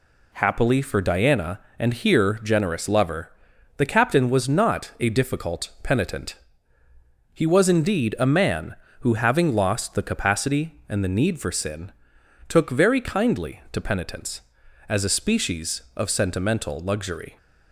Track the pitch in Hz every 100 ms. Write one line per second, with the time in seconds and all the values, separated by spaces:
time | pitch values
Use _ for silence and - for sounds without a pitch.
0 | _ _ _ - 101 - 117 131 135 104
1 | 92 90 127 131 82 90 - - 117 117
2 | 220 151 98 110 107 107 95 85 - 104
3 | 90 80 - - _ _ _ - 143 220
4 | 240 147 123 131 123 156 220 82 - -
5 | 120 107 127 98 85 85 - - - 131
6 | 92 69 62 - _ _ _ _ _ -
7 | _ _ _ - 160 185 185 175 156 196
8 | 113 - 131 156 175 80 80 - - -
9 | 123 110 117 143 170 107 95 113 - -
10 | - 98 98 101 135 143 160 - - 104
11 | 95 95 170 160 92 - 78 78 95 -
12 | _ _ _ _ - 165 151 127 196 262
13 | 247 190 233 139 78 - - - - 95
14 | 82 82 - - _ _ - - - 104
15 | 95 - - 220 - 85 80 - - -
16 | 104 - 98 90 95 113 - 71 90 104
17 | 95 80 - - _ _ _